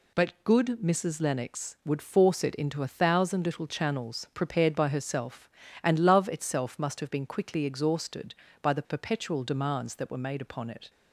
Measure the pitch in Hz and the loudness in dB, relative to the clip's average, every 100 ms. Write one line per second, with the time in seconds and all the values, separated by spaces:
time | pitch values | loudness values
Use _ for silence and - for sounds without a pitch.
0 | _ - 175 _ - 233 254 233 170 165 | _ 0 0 _ 4 4 4 0 0 0
1 | 175 156 151 131 120 - - - 151 151 | -2 -2 0 0 -4 -8 -12 -10 -4 -4
2 | - 196 190 - 139 - 147 147 139 - | 2 6 6 6 -4 -2 -4 -4 -6 0
3 | 170 175 185 190 170 - 156 - 151 139 | 4 4 2 0 -2 -4 -8 -2 -2 -2
4 | 117 - - - 170 170 160 151 147 147 | -6 -10 -12 -6 -2 4 2 4 0 0
5 | - 139 120 - - _ - - 170 160 | -2 -4 -6 -12 -20 _ -20 -2 2 4
6 | 180 190 190 151 - 143 123 - 147 - | 6 6 4 -6 -4 -4 -4 -4 -6 -4
7 | 143 143 135 - - 165 143 131 156 160 | -4 -4 -4 -6 -4 -4 -4 0 0 0
8 | - - - - - _ 147 139 - 147 | -4 -10 -12 -16 -20 _ 0 0 -2 -8
9 | - 226 - 151 120 135 139 139 117 - | -4 -4 -2 -4 -2 -2 -2 -2 -6 -8
10 | 131 131 131 139 131 - 117 - - _ | -8 -6 -6 -6 -8 -8 -10 -10 -18 _
11 | _ | _